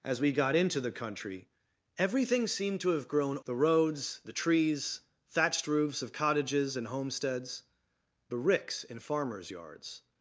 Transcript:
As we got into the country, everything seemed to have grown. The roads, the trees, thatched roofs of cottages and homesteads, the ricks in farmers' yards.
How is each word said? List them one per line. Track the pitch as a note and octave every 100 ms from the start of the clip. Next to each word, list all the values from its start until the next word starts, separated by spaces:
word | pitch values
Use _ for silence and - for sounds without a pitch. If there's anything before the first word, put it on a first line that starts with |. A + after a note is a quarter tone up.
As | B2 A#2+
we | C#3+
got | C#3 C3+
into | D#3+ F#3 D3
the | B2
country, | - A2+ G2 G#2 F#2+ - _ _ _ _ -
everything | F#3+ B3+ B3 B3 A3+
seemed | - G3 G3
to | F3+
have | D#3+ A#2+
grown. | D3 C#3 C#3
The | -
roads, | B2 D#3 D#3+ D#3+ D3 B2+ -
the | A2+
trees, | - E3 E3 D#3 D3 - - _ _ _
thatched | E3 E3 E3 -
roofs | D3+ D3+ C3+
of | A#2+
cottages | - D3+ D3 C3+ C#3+ C#3
and | B2+ A2+
homesteads, | C3 C3+ - C3+ B2+ B2+ - _ _ _ _ _ _ _
the | B2
ricks | D3 F3+ - -
in | - A#2
farmers' | - D3 C3+ G2+ E2+
yards. | F2+ D#2+ D2+ - - _ _